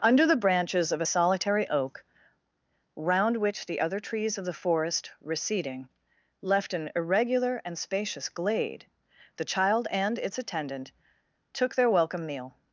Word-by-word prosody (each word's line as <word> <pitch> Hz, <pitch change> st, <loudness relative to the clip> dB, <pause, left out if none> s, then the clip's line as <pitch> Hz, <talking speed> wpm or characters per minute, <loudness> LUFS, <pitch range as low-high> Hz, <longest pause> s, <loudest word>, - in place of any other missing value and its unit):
Under 255 Hz, +8 st, +8 dB
the 330 Hz, 0 st, +6 dB
branches 180 Hz, -5 st, +2 dB
of -, -, 0 dB
a 165 Hz, -, 0 dB
solitary 190 Hz, +5 st, +2 dB
oak, 135 Hz, -2 st, -2 dB, 0.9 s
round 190 Hz, +8 st, +2 dB
which 205 Hz, -1 st, -1 dB
the 175 Hz, -, -4 dB
other 190 Hz, +5 st, 0 dB
trees 215 Hz, 0 st, -3 dB
of 190 Hz, -, -6 dB
the 180 Hz, -, -3 dB
forest, 165 Hz, 0 st, 0 dB
receding, 155 Hz, -5 st, -3 dB, 0.5 s
left 195 Hz, 0 st, +1 dB
an 160 Hz, -4 st, -4 dB
irregular 240 Hz, +8 st, +1 dB
and 175 Hz, -1 st, -7 dB
spacious 200 Hz, +5 st, -3 dB
glade, 205 Hz, +6 st, -2 dB, 0.5 s
the -, -, -3 dB
child 205 Hz, +4 st, +2 dB
and 200 Hz, +4 st, 0 dB
its 215 Hz, +1 st, -5 dB
attendant 145 Hz, -, -5 dB, 0.6 s
took 255 Hz, 0 st, 0 dB
their 245 Hz, -2 st, +5 dB
welcome 170 Hz, -2 st, +2 dB
meal. 130 Hz, -3 st, -8 dB
190 Hz, 145 wpm, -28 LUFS, 165-215 Hz, 0.9 s, Under